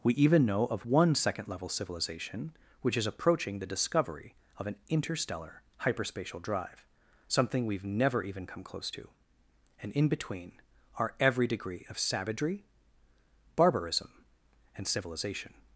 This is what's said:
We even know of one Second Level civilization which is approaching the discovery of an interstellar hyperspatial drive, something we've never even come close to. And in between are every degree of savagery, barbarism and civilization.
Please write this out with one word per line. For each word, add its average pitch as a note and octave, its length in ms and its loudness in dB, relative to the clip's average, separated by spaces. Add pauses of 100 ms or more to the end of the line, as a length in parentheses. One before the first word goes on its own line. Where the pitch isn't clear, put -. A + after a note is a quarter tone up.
We A#2+ 120 6
even D3 320 8
know G#2 180 2
of A#2 220 -4
one D3+ 300 6
Second G2+ 320 0
Level F2+ 220 -8
civilization F2+ 840 -6 (280)
which A#2+ 160 0
is A2 100 0
approaching G#2 520 0
the G2 80 -6
discovery F#2+ 680 -4 (220)
of G2 80 -8
an G2+ 120 -6 (120)
interstellar D3+ 760 -4 (180)
hyperspatial G2+ 600 -4
drive, F#2+ 440 -6 (420)
something B2+ 380 0
we've G2 200 -4
never A2+ 380 0
even F#2+ 240 -8
come - 160 -14
close - 280 -10
to. - 200 -12 (720)
And G#2 120 -8
in D3 160 4
between F#2 440 -4 (440)
are A2+ 220 -2
every B2+ 280 4
degree F#2+ 420 -4
of - 100 -10
savagery, A#2+ 680 -2 (920)
barbarism A#2 680 2 (520)
and G2 100 -8
civilization. F#2+ 680 -6 (180)